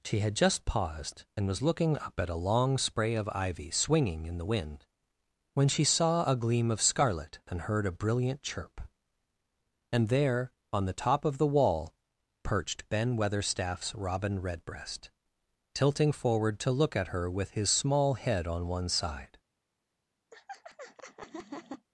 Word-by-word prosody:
She 110 - -1
had 105 0 -1
just 185 - +3
paused 80 -9 -4
and 100 -2 -1
was 95 +3 -3
looking 165 0 +2
up - - -10
at 90 -1 -1
a 85 0 -5
long 125 +7 +3
spray 115 -2 0
of 105 -1 -2
ivy 95 -3 -5
swinging 130 - +2
in 85 +1 -8
the 85 - -7
wind 75 -10 -4 0.7
when 140 0 +4
she 155 +3 +3
saw 165 +3 +5
a 135 -4 +2
gleam 115 0 +1
of 110 - -1
scarlet - - +2
and 90 -2 -7
heard 105 +3 -1
a 90 -2 -5
brilliant 125 +6 -1
chirp, - - -8 1.1
and 115 -2 +3
there, 125 -1 +1 0.2
on 100 -2 0
the 95 - -3
top 140 - +1
of 150 -4 0
the 155 - +4
wall, 110 - +2 0.5
perched - - -3
Ben 115 +3 0
Weatherstaff's 100 -4 -1
robin 100 0 -3
redbreast, 85 -2 -9 0.6
tilting 145 +2 +3
forward 110 -4 0
to 130 - +1
look 150 +4 +1
at 95 - 0
her 90 +1 -4
with 95 +1 -4
his 105 -3 0
small 140 +4 +4
head 90 -6 -2
on 85 +1 -4
one 90 0 -4
side. 90 - -2
110 Hz, 155 wpm, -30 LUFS, 90-135 Hz, 1.1 s, saw